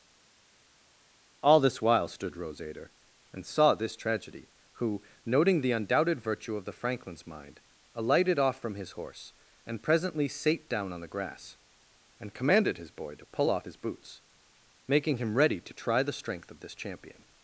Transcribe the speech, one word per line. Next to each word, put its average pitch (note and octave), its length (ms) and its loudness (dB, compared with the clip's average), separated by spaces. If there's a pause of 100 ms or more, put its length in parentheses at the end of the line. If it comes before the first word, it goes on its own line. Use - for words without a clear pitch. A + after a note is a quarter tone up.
(1400)
All D3+ 160 10
this C3 220 4
while A2 260 6
stood E2+ 280 -6
Rosader D#2 540 -8 (420)
and F2+ 140 -10
saw D3+ 300 6
this G#2 200 -4
tragedy; - 520 -6 (260)
who, G#2 300 -4 (200)
noting D#3+ 380 2
the B2+ 100 2
undoubted B2 480 2
virtue A2 360 -4
of G2 100 -6
the G2+ 80 -8
franklin's A#2+ 540 -8
mind, D2 340 -16 (320)
alighted C#3+ 460 2
off C3+ 220 0
from G#2+ 140 -6
his G2 160 -8
horse, - 420 -12 (320)
and A2+ 180 -8
presently D#3 440 0
sate - 420 -2
down G2 240 -2
on E2+ 80 -8
the E2+ 60 -10
grass, F#2 500 -8 (640)
and G#2+ 140 -10
commanded D3 440 2
his E2+ 140 -12
boy D2+ 240 -10
to - 100 -20
pull C#3 240 0
off F#2 180 0
his F2 120 -12
boots, - 440 -8 (680)
making C#3+ 300 2
him A2+ 200 -2
ready C3 220 2
to - 140 -16
try A#2+ 300 0
the C#3 100 -2
strength - 380 -8
of D#2+ 100 -18
this - 140 -14
champion. - 500 -12 (180)